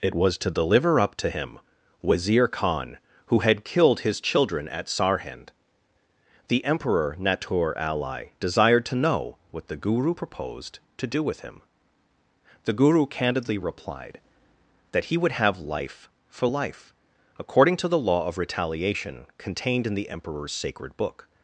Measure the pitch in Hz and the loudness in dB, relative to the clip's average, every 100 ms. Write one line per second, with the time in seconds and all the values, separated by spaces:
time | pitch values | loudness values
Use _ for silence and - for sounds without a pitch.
0 | 98 82 92 - 95 85 80 110 170 147 | 0 2 2 2 -2 0 4 4 4 2
1 | 101 - 85 76 64 57 _ _ _ _ | 0 -2 -6 -4 -10 -12 _ _ _ _
2 | 85 85 90 113 120 - 95 78 62 - | 0 2 4 4 4 0 0 0 -6 -14
3 | _ _ _ 113 113 104 - 180 160 117 | _ _ _ 2 4 2 0 4 4 4
4 | 107 101 - 143 123 80 73 80 - - | 0 -2 0 2 2 -2 -6 -10 -8 0
5 | 95 95 - 62 - _ _ _ _ _ | 2 0 -4 -14 -20 _ _ _ _ _
6 | _ _ _ _ - 120 - 160 139 92 | _ _ _ _ -2 0 0 -2 2 0
7 | 76 82 95 92 - 92 80 - 78 78 | 0 0 0 0 -2 0 0 -2 -4 -4
8 | 67 64 57 _ 90 101 110 120 117 123 | -6 -8 -14 _ -2 4 6 4 2 -2
9 | 156 104 62 - _ 80 - 76 98 117 | 0 -2 -4 -12 _ -12 -10 -6 -2 0
10 | 143 175 - - 123 120 - - _ - | 0 -4 -8 -8 -10 -10 -14 -18 _ -10
11 | 120 143 147 - - - _ _ _ _ | -4 -2 -2 -4 -12 -16 _ _ _ _
12 | _ _ _ _ _ _ - 107 143 165 | _ _ _ _ _ _ -4 4 4 4
13 | 139 - 123 127 120 104 87 - - 67 | 0 0 0 0 -2 -4 -4 -8 -12 -12
14 | 60 - _ _ _ _ _ _ _ 107 | -14 -18 _ _ _ _ _ _ _ -2
15 | - 170 165 131 104 95 76 73 71 - | 0 0 0 2 0 0 -6 -6 -6 -12
16 | - _ _ - 123 143 123 - - _ | -20 _ _ -2 -2 0 -6 -8 -20 _
17 | _ _ _ - - - 143 180 175 170 | _ _ _ -16 2 6 6 6 0 0
18 | 107 87 85 87 87 - 82 80 95 101 | 2 2 0 -4 -4 -4 -4 -2 -2 -2
19 | 98 64 - - - 90 131 123 113 101 | -8 -14 -18 -12 -10 -6 -2 0 0 -4
20 | 101 82 82 73 73 - 73 - 67 - | -6 -10 -8 -8 -8 -6 -8 -8 -14 -6
21 | 101 - - _ | -6 -6 -20 _